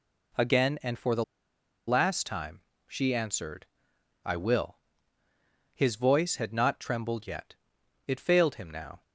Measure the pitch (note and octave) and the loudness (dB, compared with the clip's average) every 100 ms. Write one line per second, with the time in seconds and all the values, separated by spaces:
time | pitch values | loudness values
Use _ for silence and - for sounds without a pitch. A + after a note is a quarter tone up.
0 | _ _ _ - A#2+ B2+ C3+ D3+ B2 A#2 | _ _ _ -2 2 4 2 -2 -4 -2
1 | B2+ A#2 A2+ _ _ _ _ _ - B2 | 0 0 -2 _ _ _ _ _ 0 2
2 | F3 F#3 - G2 D#2 F2 _ _ _ - | 2 -2 -6 -6 -8 -12 _ _ _ -2
3 | C3 A#2+ A2 - D#2+ D#2 - _ _ _ | 0 0 -2 -4 -6 -10 -16 _ _ _
4 | _ _ - F2 G2 A#2 E2 - _ _ | _ _ -4 -2 2 0 0 -10 _ _
5 | _ _ _ _ _ _ _ _ C3 A2 | _ _ _ _ _ _ _ _ 0 4
6 | B2+ C#3+ F3 - A2 A2+ B2 - - A#2+ | 4 4 2 -4 -4 2 0 0 -4 -4
7 | A2+ A#2 G#2 E2 - - _ _ _ _ | -2 -4 -6 -8 -10 -20 _ _ _ _
8 | - C3 - F3 E3 - E2+ D#2+ D#2 - | -6 -4 2 4 4 0 -12 -10 -12 -16
9 | _ | _